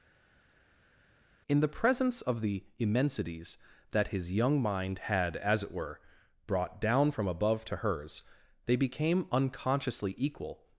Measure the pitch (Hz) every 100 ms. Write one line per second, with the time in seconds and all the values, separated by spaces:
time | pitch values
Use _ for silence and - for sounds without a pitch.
0 | _ _ _ _ _ _ _ _ _ _
1 | _ _ _ _ - 143 147 - 240 254
2 | 254 240 - 117 107 98 - - 110 113
3 | 143 - 85 82 82 - - - _ 107
4 | 104 98 87 98 123 147 110 95 95 95
5 | - 101 87 82 101 107 98 90 76 76
6 | - - _ _ - 95 90 - 107 123
7 | 147 139 98 85 104 110 - 92 110 80
8 | 73 - - - _ _ - 127 131 -
9 | 156 180 - 131 135 - 131 135 131 -
10 | 98 98 143 - 78 78 _